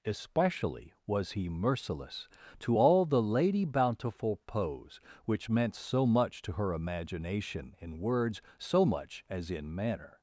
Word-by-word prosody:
Especially 165 - -1
was 100 -3 -1
he 95 -4 -3
merciless 105 +11 -3 0.3
to 115 -2 +1
all 180 +11 +8
the 140 -7 +4
Lady 175 - +3
Bountiful 120 - 0
pose, - - -5 0.3
which 110 0 -2
meant 115 -1 +2
so 130 0 +1
much 120 +1 +3
to 105 - -6
her 100 -3 -1
imagination 85 +3 -5
in 80 -1 -12
words 115 -1 0 0.2
so - - +4
much - - -2
as 90 -1 -6
in 80 -2 -6
manner. 110 +3 -4
110 Hz, 140 wpm, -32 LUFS, 90-125 Hz, 0.3 s, all